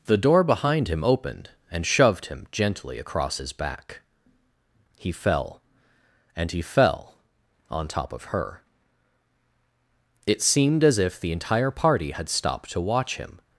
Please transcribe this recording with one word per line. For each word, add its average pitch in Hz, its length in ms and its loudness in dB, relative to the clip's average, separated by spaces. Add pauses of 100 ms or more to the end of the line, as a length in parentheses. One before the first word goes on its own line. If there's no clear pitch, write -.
The 107 120 4
door 147 260 6
behind 147 440 2
him 80 160 -2
opened 73 500 0 (200)
and 85 140 -4
shoved 117 420 4
him 73 240 -12
gently 87 480 -2
across - 400 -4
his 67 160 -8
back. - 500 -8 (960)
He 90 140 -6
fell, 76 500 -2 (760)
and 82 140 -2
he 87 120 -4
fell - 520 0 (560)
on 80 180 -4
top - 240 -6
of 58 120 -14
her. - 380 -6 (1600)
It 104 160 0
seemed 147 400 4
as 143 160 6
if 92 220 0
the 85 120 -2
entire 113 380 0
party 113 420 2
had 78 160 -8
stopped - 440 -4
to 92 80 -2
watch 117 360 -2
him. - 240 -14 (180)